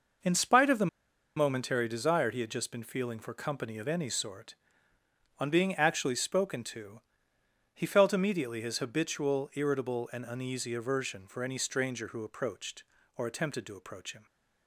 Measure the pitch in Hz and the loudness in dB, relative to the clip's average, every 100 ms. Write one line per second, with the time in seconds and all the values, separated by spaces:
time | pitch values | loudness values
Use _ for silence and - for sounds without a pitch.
0 | _ _ 185 180 - 240 277 240 185 _ | _ _ 0 0 6 8 8 4 2 _
1 | _ _ _ - 143 131 120 127 117 117 | _ _ _ 2 2 2 0 0 0 0
2 | 135 170 120 123 113 123 - 123 110 131 | 2 4 2 0 -4 -4 -6 -8 -6 -4
3 | 123 113 120 117 - 139 117 110 110 175 | -4 -6 -10 -6 -6 -4 -6 -6 -4 -2
4 | 135 - 110 98 - - _ _ _ _ | -2 -4 -4 -10 -18 -20 _ _ _ _
5 | _ _ _ - 139 165 190 180 156 - | _ _ _ -6 2 4 4 4 4 4
6 | 139 120 - 185 190 127 113 117 101 110 | -2 -2 0 0 0 -4 -8 -12 -14 -16
7 | _ _ _ _ _ _ _ - 165 202 | _ _ _ _ _ _ _ -6 2 6
8 | 196 196 196 180 123 117 117 110 131 151 | 6 6 2 0 -2 -4 -4 -4 -2 -2
9 | 160 - 143 139 139 143 143 135 127 123 | -2 -2 0 0 0 -2 0 0 0 -2
10 | 120 123 117 123 127 127 120 120 117 135 | -4 -8 -8 -6 -4 -4 -2 -4 0 0
11 | 127 98 95 123 127 131 - 135 131 117 | -2 -8 -12 -6 -4 -4 -2 0 0 -2
12 | 107 117 107 - 123 92 - - - _ | -6 -8 -8 -4 -4 -4 -12 -12 -20 _
13 | _ - 117 - 156 127 104 95 - 98 | _ -6 -6 -2 -4 -4 -10 -14 -12 -12
14 | - 110 107 _ _ _ | -12 -16 _ _ _ _